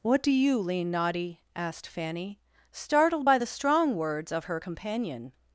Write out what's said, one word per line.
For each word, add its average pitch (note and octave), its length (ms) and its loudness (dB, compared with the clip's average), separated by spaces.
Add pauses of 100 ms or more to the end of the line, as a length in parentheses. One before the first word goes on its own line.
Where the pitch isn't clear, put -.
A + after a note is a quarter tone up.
"What C4 220 2
do C#4+ 80 2
you C4+ 260 4
lean, F3+ 320 0
Noddy?" F3 520 -2 (140)
asked E3+ 320 -8
Fanny, E3+ 520 -8 (320)
startled D4+ 540 2
by C4+ 160 6
the A#3 80 0
strong D4 500 2
words D#3 360 -4
of E3 120 -2
her E3 160 -4
companion. E3+ 760 -6 (220)